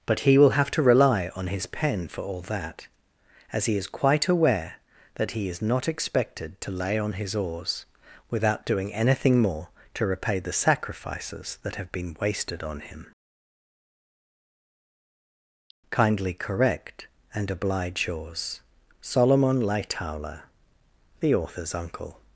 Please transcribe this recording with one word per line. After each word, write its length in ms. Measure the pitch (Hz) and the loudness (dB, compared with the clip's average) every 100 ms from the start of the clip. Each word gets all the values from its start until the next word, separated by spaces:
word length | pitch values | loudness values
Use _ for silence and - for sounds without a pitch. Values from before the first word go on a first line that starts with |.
But 160 | - 110 | 0 2
he 160 | 139 135 | 6 8
will 140 | 139 | 8
have 200 | 131 139 | 6 0
to 100 | - | 4
rely 480 | 131 123 139 107 87 | 6 8 6 4 0
on 120 | 95 90 | -4 -4
his 200 | 95 - | -4 -6
pen 400 | - 151 101 85 | -2 -2 -2 -4
for 160 | - | -6
all 180 | 95 90 | -6 -6
that, 460 | 85 104 80 - - _ _ _ _ _ _ | -4 -6 -6 -12 -20 _ _ _ _ _ _
as 120 | 110 | -4
he 120 | 110 101 | 0 -2
is 100 | 95 | -4
quite 400 | - 135 147 - | 0 2 2 2
aware 480 | 180 151 95 80 - _ _ _ | 4 4 2 -4 -14 _ _ _
that 160 | - 110 | -4 -4
he 160 | 113 98 | -2 -4
is 140 | 87 | -2
not 260 | 107 127 - | 0 0 -2
expected 720 | 156 - 139 - - 82 92 | -4 -2 -2 -2 -8 -12 -10
to 100 | - | -8
lay 260 | 92 92 110 | -4 -2 0
on 160 | 107 | -2
his 220 | 95 98 | -4 -4
oars, 500 | 104 92 82 82 - - _ - - _ | -2 -4 -4 -6 -8 -10 _ -20 -20 _
without 360 | 113 107 107 | 0 2 0
doing 280 | - 101 98 | 0 0 0
anything 460 | 101 117 135 135 123 | 0 2 4 4 4
more 300 | 107 78 82 _ - | 4 0 -10 _ -16
to 120 | - | -4
repay 340 | 101 92 - 98 | -2 0 -2 -2
the 140 | 90 | -2
sacrifices 1040 | - - 147 - - - - - 82 - - | 0 2 2 -2 -10 -8 -8 -10 -10 -12 -10
that 120 | 104 | -8
have 160 | - 92 | -8 -8
been 260 | 90 87 80 | -6 -6 -2
wasted 440 | 104 101 - 82 | -2 -2 -6 -6
on 160 | 78 73 | -8 -8
him. 340 | - 78 80 _ _ _ _ _ _ _ _ _ _ _ _ _ _ _ _ _ _ _ _ _ _ _ _ _ _ _ _ | -10 -16 -16 _ _ _ _ _ _ _ _ _ _ _ _ _ _ _ _ _ _ _ _ _ _ _ _ _ _ _ _
Kindly 440 | - 110 104 95 | 2 4 2 -2
correct, 760 | 87 - 101 127 82 - - - _ _ | -4 -6 2 2 0 -8 -20 -20 _ _
and 160 | 107 98 | -6 -4
oblige 560 | 92 98 95 90 90 - | -2 -2 0 -2 -4 -6
yours, 540 | 82 80 82 - - _ _ _ _ | -6 -8 -10 -10 -12 _ _ _ _
'"SOLOMON 600 | - 135 123 139 131 131 | -2 2 6 6 4 2
LIGHTOWLER 840 | 104 104 - - 82 76 76 73 - _ _ _ _ _ _ _ | 0 -2 -4 -8 -6 -6 -8 -12 -18 _ _ _ _ _ _ _
(the 160 | 156 | 0
author's 400 | 110 80 - 82 | 2 0 -6 -6
uncle)."' 460 | 87 82 - 82 - _ | -6 -6 -10 -12 -14 _